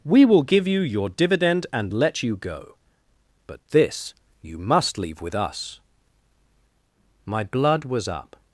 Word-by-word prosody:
We 245 Hz, -, +8 dB
will 215 Hz, -9 st, +6 dB
give 190 Hz, +7 st, +2 dB
you 195 Hz, 0 st, +1 dB
your 105 Hz, -, -3 dB
dividend 175 Hz, -, +1 dB
and 110 Hz, -6 st, -4 dB
let 150 Hz, +6 st, 0 dB
you 110 Hz, -3 st, -2 dB
go; -, -, -12 dB, 0.7 s
but -, -, -17 dB
this -, -, +1 dB, 0.3 s
you 80 Hz, 0 st, -15 dB
must 90 Hz, -, +1 dB
leave 80 Hz, 0 st, -8 dB
with 85 Hz, 0 st, -10 dB
us." -, -, -6 dB, 1.4 s
My 110 Hz, +2 st, -4 dB
blood 150 Hz, +8 st, 0 dB
was 125 Hz, -5 st, -4 dB
up. -, -, -10 dB
130 Hz, 150 wpm, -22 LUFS, -, 1.4 s, We